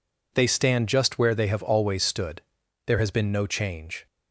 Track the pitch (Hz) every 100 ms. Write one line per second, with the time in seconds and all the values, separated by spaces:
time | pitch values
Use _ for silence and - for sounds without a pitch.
0 | _ _ _ - 123 - 135 123 110 135
1 | 127 - 117 113 104 104 - 110 104 95
2 | - - 85 80 _ _ _ _ - 110
3 | 104 113 104 101 101 - 104 82 82 -
4 | _ _ _